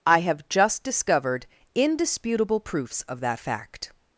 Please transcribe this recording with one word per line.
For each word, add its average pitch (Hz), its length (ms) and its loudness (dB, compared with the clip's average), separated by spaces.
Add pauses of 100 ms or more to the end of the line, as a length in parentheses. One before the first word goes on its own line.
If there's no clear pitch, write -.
I 170 160 6
have 160 280 -2
just 196 340 2
discovered 139 600 0 (300)
indisputable 233 840 0
proofs 147 440 -6
of 127 160 -10
that 120 200 -2
fact. - 540 -8 (280)